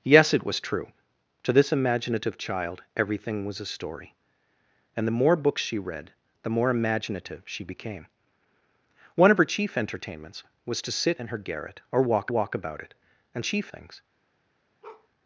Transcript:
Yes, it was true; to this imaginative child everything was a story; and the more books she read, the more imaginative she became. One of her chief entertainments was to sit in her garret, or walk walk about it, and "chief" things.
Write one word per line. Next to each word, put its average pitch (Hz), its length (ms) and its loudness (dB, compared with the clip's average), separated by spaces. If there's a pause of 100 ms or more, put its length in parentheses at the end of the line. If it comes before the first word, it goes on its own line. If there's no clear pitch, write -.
Yes, 151 300 8
it 131 100 2
was - 160 -4
true; - 320 -6 (520)
to 127 100 2
this 139 180 6
imaginative 120 680 0
child 90 440 -4 (160)
everything 104 480 -2
was 101 140 -8
a 104 60 -8
story; 78 500 -10 (800)
and 113 120 0
the 113 40 0
more 131 240 4
books 143 260 0
she - 160 -4
read, 82 340 -8 (300)
the - 80 -6
more 117 220 2
imaginative 110 760 -2
she - 180 -12
became. 92 440 -12 (1080)
One 180 140 10
of 208 80 6
her 175 80 4
chief - 320 -4
entertainments 90 680 -8 (220)
was 120 160 -4
to - 100 -8
sit - 280 -2
in 117 80 -8
her 117 100 -6
garret, 82 440 -10 (100)
or 123 100 4
walk 117 300 2
walk 117 300 -2
about 80 260 -8
it, - 140 -20 (400)
and 120 100 -6
"chief" 202 320 -4
things. - 340 -20 (1300)